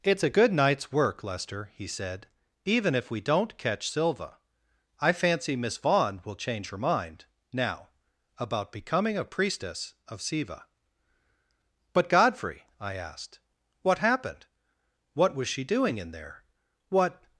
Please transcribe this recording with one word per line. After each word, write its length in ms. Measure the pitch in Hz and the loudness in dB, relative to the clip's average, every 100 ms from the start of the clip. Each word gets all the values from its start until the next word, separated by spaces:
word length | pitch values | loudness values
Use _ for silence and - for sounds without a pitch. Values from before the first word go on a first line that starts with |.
"It's 200 | 196 196 | 2 2
a 80 | 151 | 2
good 200 | 185 226 | 6 6
night's 400 | 165 139 143 - | 6 4 2 -2
work, 320 | 143 123 - | 0 0 0
Lester," 480 | 104 90 - 101 104 | -8 -8 -8 -10 -10
he 100 | - | -12
said, 400 | 98 - 95 95 - _ _ _ | -10 -8 -8 -8 -14 _ _ _
"even 300 | - 233 202 | 0 2 2
if 160 | 127 - | 0 -2
we 100 | 110 | -4
don't 360 | 104 160 220 - | 2 2 2 -4
catch 280 | 123 104 | -4 -2
Silva. 520 | - 151 165 131 78 - _ _ _ _ _ _ | -4 0 0 -2 -10 -14 _ _ _ _ _ _
I 120 | 151 | 2
fancy 440 | 180 175 170 - 131 | 4 2 2 -2 -2
Miss 200 | 120 - | -2 -2
Vaughan 460 | 143 196 113 98 107 | 2 4 2 -2 -10
will 180 | 98 | -8
change 240 | - 113 95 | -4 -4 -6
her 80 | 98 | -4
mind, 460 | 135 147 85 80 - _ _ | -2 -2 -4 -14 -20 _ _
now, 360 | 123 117 80 - _ _ _ _ - | -4 -4 -4 -12 _ _ _ _ -8
about 360 | 113 113 101 | -4 -4 -4
becoming 420 | 107 - 165 214 202 | -12 -2 0 0 -2
a 80 | |
priestess 720 | 127 - 196 - 92 87 - _ - | -4 -2 -2 -2 -8 -8 -12 _ -16
of 160 | 110 | -10
Siva!" 440 | - 156 107 82 - _ _ _ _ _ _ _ _ _ _ _ _ | -4 -4 -4 -10 -16 _ _ _ _ _ _ _ _ _ _ _ _
"But, 160 | 180 175 | 0 4
Godfrey," 580 | 175 240 202 95 78 _ _ | 6 6 2 -10 -10 _ _
I 180 | 101 95 | -8 -8
asked, 440 | 82 - - - _ _ _ _ | -10 -14 -18 -20 _ _ _ _
"what 160 | 185 185 | 2 4
happened? 480 | 220 254 110 73 - _ _ _ _ _ _ | 2 2 -4 -12 -20 _ _ _ _ _ _
What 200 | 143 180 | 0 2
was 140 | 143 127 | 2 -6
she 160 | - | -6
doing 340 | 131 233 247 110 | -2 0 0 -2
in 140 | 85 | -8
there? 320 | 80 73 - _ _ _ _ _ | -12 -14 -16 _ _ _ _ _
What 360 | 190 180 180 _ | 2 2 -2 _